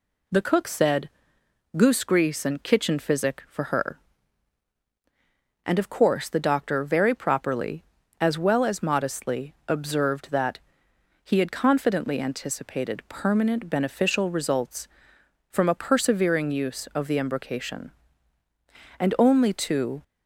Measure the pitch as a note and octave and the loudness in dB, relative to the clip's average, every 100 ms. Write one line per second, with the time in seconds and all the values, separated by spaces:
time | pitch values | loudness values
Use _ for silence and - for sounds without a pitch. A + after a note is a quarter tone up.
0 | _ _ _ F#3 - E4+ - - D3+ C#3+ | _ _ _ 0 2 0 0 0 2 2
1 | D3 _ _ _ _ _ _ E3 B3+ B3+ | -4 _ _ _ _ _ _ 4 4 4
2 | - F3+ D#3 D3 C#3 C#3+ - A3+ - D3 | 0 2 2 -2 -6 -6 0 0 2 -4
3 | - D3 C3+ - - - C#3+ C3+ - - | 0 0 0 -4 -12 -8 -2 -2 -4 -8
4 | _ _ _ _ _ _ _ _ _ _ | _ _ _ _ _ _ _ _ _ _
5 | _ _ _ _ _ _ - F3+ G3 - | _ _ _ _ _ _ -2 -2 -2 2
6 | G#3 C#3 - E3 D#3 C#3+ - C#3+ C#3+ D#3+ | 2 2 -2 -2 0 0 0 -4 0 2
7 | G#3+ B3+ - C#3 C#3 B2+ - D#3+ _ _ | 2 0 -2 0 0 -4 -6 -8 _ _
8 | _ _ E3 D#3 F3+ A3+ A#3+ G3+ E3 C#3+ | _ _ 0 2 2 2 0 -2 -2 0
9 | C3+ - - B2 C#3+ _ - D#3 D3 D3 | -2 -6 -6 -6 -8 _ -6 -4 -2 0
10 | C#3 C#3 - C#3 B2+ - _ _ _ _ | 0 -2 -4 -2 -2 -6 _ _ _ _
11 | _ _ - F#3+ F3+ - B3+ C#4 - F#3 | _ _ 0 0 0 0 2 4 2 -2
12 | D3 C#3+ C3+ C3+ C#3 - - C3+ C3 G#2+ | -2 -4 -4 -6 -8 -10 -8 -6 -6 -6
13 | _ - G3 G#3 A3 A#3 F3 D3 C#3 - | _ -4 0 2 2 -2 -2 -2 -2 -2
14 | F#3+ - F#3+ E3+ D3 C3+ A#2+ - - _ | -2 0 -2 -2 0 0 -2 -10 -16 _
15 | _ _ _ _ _ - F3 E3+ - C4 | _ _ _ _ _ 0 0 0 0 2
16 | - G3+ F3+ E3 D3+ C#3 C3+ - - D3 | 2 2 2 2 0 -2 -4 -6 -6 -6
17 | C#3+ C#3+ C3+ C3 - C3+ - - - _ | -2 -2 0 -4 -6 -8 -8 -12 -14 _
18 | _ _ _ _ _ _ _ - - - | _ _ _ _ _ _ _ -20 -20 -2
19 | F#3 - B3 C4+ A#3+ - - D3 A#2+ C#3 | 0 4 6 6 2 0 -2 0 -2 -6
20 | _ _ | _ _